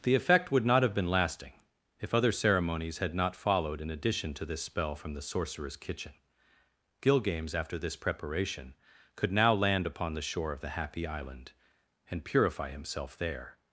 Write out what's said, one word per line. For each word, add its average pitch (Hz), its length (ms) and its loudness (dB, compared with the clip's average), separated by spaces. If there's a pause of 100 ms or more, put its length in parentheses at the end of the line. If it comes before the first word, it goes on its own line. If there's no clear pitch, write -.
The 127 120 4
effect 180 360 4
would 127 140 4
not 123 160 6
have 110 140 2
been 92 160 2
lasting, 87 420 0 (460)
if - 160 -2
other 117 160 4
ceremonies 85 680 2
had 85 140 -2
not 92 220 0
followed 80 460 0
in 78 100 -6
addition 80 440 -2
to - 100 -8
this 78 180 -6
spell 78 320 -4
from 76 180 -10
the 73 80 -8
sorcerer's 76 540 -4
kitchen: - 380 -10 (880)
Gilgames 95 520 2
after 82 240 -4
this 80 200 -4
preparation 80 760 -4 (420)
could 95 160 -2
now 110 200 6
land 98 320 2
upon 82 280 -4
the 78 80 -4
shore 78 320 -4
of 69 80 -8
the 76 180 -6
happy 82 260 -4
island 69 460 -8 (580)
and 87 140 -4
purify 80 480 0
himself 71 460 -8
there. 73 420 -6 (140)